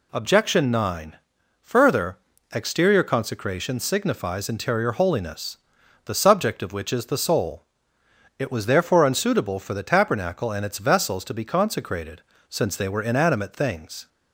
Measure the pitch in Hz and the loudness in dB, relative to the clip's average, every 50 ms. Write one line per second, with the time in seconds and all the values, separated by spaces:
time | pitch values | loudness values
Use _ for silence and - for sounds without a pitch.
0 | _ _ - 127 110 - 180 208 214 - - 185 147 123 117 113 107 95 87 82 | _ _ -8 -6 0 4 4 4 4 4 0 2 2 2 2 0 0 -2 -4 -6
1 | 80 80 - _ _ _ _ _ _ _ _ _ _ _ - 233 285 262 - 110 | -10 -14 -16 _ _ _ _ _ _ _ _ _ _ _ 4 6 6 6 4 2
2 | 87 92 - _ _ _ _ _ _ _ - 120 - - - - 170 196 208 190 | -2 -2 -6 _ _ _ _ _ _ _ -8 -6 -6 -2 0 2 4 4 4 4
3 | 156 - - 120 110 - - - - 104 92 90 - - 131 120 - - 185 208 | 4 2 0 0 0 -2 -8 -8 -6 -6 -6 -4 -6 -6 -6 -4 -2 -2 -2 -2
4 | 202 175 120 - - 87 90 101 101 - 117 107 - - 120 110 117 120 113 - | 0 -2 -4 -2 -4 -4 -4 -4 -4 -6 -6 -4 -2 -2 0 0 0 -2 2 2
5 | 185 190 160 110 90 80 - - - - - _ _ _ _ _ _ _ _ _ | 2 2 2 0 -2 -6 -10 -10 -12 -12 -14 _ _ _ _ _ _ _ _ _
6 | _ - 107 - - 190 220 180 147 113 - - 113 90 101 101 98 - - 123 | _ -6 -4 4 4 4 4 6 2 -4 -2 -4 -10 -8 -6 -8 -4 -4 -4 -4
7 | 117 - 147 127 - - 170 135 92 80 69 - _ _ _ _ _ _ _ _ | -4 -4 -4 -4 0 2 2 2 0 -2 -6 -12 _ _ _ _ _ _ _ _
8 | _ _ _ _ _ _ _ _ 135 - 131 113 101 107 131 165 170 - 185 175 | _ _ _ _ _ _ _ _ -8 -4 -4 -4 0 4 4 4 4 6 6 6
9 | 151 135 127 - - 233 254 220 127 101 95 92 - - 104 98 98 - 170 185 | 6 6 4 2 0 2 0 0 0 -2 -6 -6 -6 -6 -6 -6 -2 2 2 2
10 | 208 208 147 107 90 85 87 - 120 113 104 101 104 101 - - 95 131 175 196 | 4 2 0 -2 -2 -6 -6 -4 -4 -4 -4 -4 -4 -6 -8 -4 2 2 2 2
11 | - - 98 92 - - 110 113 110 - - 175 202 214 - 156 123 - 101 85 | 2 -2 -4 -6 -6 -8 -8 -8 -6 -2 0 0 0 0 -2 -8 -6 -6 -6 -6
12 | 80 78 80 - _ _ _ _ _ _ - - 123 101 - - 101 95 98 107 | -6 -10 -14 -18 _ _ _ _ _ _ -2 -2 -2 -2 0 -4 -4 -4 -4 -4
13 | 104 117 117 131 156 175 143 107 98 95 - - 151 127 92 80 80 - - - | -2 0 2 2 2 2 2 0 -4 -8 -4 -2 -2 -2 -2 -6 -12 -16 -16 -18
14 | - _ _ _ _ _ | -18 _ _ _ _ _